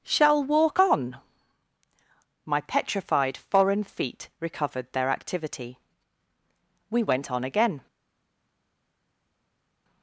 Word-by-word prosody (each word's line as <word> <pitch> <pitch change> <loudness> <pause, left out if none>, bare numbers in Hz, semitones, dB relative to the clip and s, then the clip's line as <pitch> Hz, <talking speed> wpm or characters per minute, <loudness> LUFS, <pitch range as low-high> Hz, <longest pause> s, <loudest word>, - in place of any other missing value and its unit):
Shall 295 -1 +4
walk 310 +5 +3
on?" 135 - +3 1.3
My 150 -1 0
petrified 155 - -1
foreign 195 +1 +2
feet 140 -10 -7
recovered 145 -6 -5
their 130 0 0
activity. 135 -5 -5 1.1
We 235 +2 +1
went 135 - -1
on 125 0 -2
again. 170 - +1
160 Hz, 85 wpm, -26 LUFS, -, 1.3 s, Shall